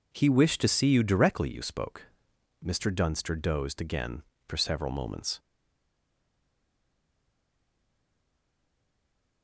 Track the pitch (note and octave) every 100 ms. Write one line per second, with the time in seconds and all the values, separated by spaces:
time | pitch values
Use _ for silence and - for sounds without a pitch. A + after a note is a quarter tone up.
0 | _ - C#3+ B2+ D#3 - A#2 - C3+ C3
1 | G#2+ F#2+ E3 - C#2 A#1 - - G#1 -
2 | - _ _ _ _ _ E2+ F2+ G#2+ F#2+
3 | E2+ D#2 - D#2+ E2+ D2+ C#2 - E2 D#2
4 | A#1+ A#1 - _ - - - D#2 C#2+ C2+
5 | A#1+ G1+ - - _ _ _ _ _ _
6 | _ _ _ _ _ _ _ _ _ _
7 | _ _ _ _ _ _ _ _ _ _
8 | _ _ _ _ _ _ _ _ _ _
9 | _ _ _ _